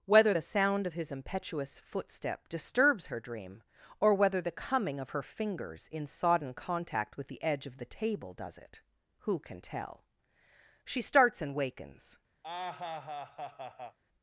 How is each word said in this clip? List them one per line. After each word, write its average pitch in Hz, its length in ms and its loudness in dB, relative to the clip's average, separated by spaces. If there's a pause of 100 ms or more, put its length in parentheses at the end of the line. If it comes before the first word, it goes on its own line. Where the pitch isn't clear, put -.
Whether 214 280 8
the 170 140 4
sound 202 440 2
of 165 60 -4
his 160 180 -4
impetuous 143 680 -4
footstep - 680 -4
disturbs 240 560 2
her 120 120 -6
dream, 110 440 -8 (360)
or 214 140 6
whether 190 300 4
the 170 80 -2
coming 170 500 -2
of 131 100 -6
her 139 120 -2
fingers 139 680 -6
in 151 180 -6
sodden 160 460 2
contact 170 640 -4
with 139 120 -8
the - 140 -10
edge 147 240 -2
of 131 120 -12
the 123 80 -10
table 170 480 -6
does 90 240 -10
it, - 240 -16 (380)
who 190 180 -2
can 90 240 -12
tell; - 420 -8 (800)
she - 160 -6
starts 247 440 6
and 139 100 -6
wakens. - 640 -6 (2000)